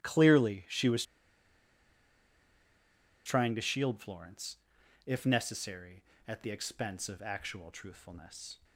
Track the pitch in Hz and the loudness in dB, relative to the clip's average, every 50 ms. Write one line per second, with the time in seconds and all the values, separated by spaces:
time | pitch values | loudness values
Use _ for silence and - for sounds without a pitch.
0 | - - - 160 160 156 151 143 120 107 101 95 90 - - - - 123 117 117 | -10 0 6 8 10 10 10 8 6 4 -2 -6 -10 -8 -4 2 2 2 2 2
1 | - _ _ _ _ _ _ _ _ _ _ _ _ _ _ _ _ _ _ _ | -2 _ _ _ _ _ _ _ _ _ _ _ _ _ _ _ _ _ _ _
2 | _ _ _ _ _ _ _ _ _ _ _ _ _ _ _ _ _ _ _ _ | _ _ _ _ _ _ _ _ _ _ _ _ _ _ _ _ _ _ _ _
3 | _ _ _ _ _ - - 131 120 117 113 110 - - - 135 139 131 117 104 | _ _ _ _ _ 0 2 4 4 4 0 0 -2 -2 -2 0 0 0 -2 -4
4 | - - 95 85 82 85 87 - - - - _ _ _ _ _ _ _ _ _ | -10 -12 -12 -12 -14 -16 -14 -14 -12 -14 -14 _ _ _ _ _ _ _ _ _
5 | _ - 131 - - 135 127 117 - - 107 - - 104 92 90 90 90 90 95 | _ -4 -4 0 2 4 4 4 2 -2 -8 -8 -8 -10 -10 -12 -14 -16 -20 -20
6 | _ _ - _ _ - 110 - - 113 104 - - - - - 123 104 95 92 | _ _ -20 _ _ -10 -10 -8 -6 -8 -8 -6 -8 -10 -6 -4 -4 -4 -4 -8
7 | - - 101 87 104 110 101 98 - - - 98 85 80 - - - 98 87 - | -8 -10 -10 -10 -8 -8 -8 -6 -8 -10 -10 -10 -14 -14 -16 -14 -14 -14 -16 -16
8 | - 87 85 85 78 - - - - - - _ _ _ _ | -18 -18 -16 -16 -18 -18 -16 -16 -16 -16 -16 _ _ _ _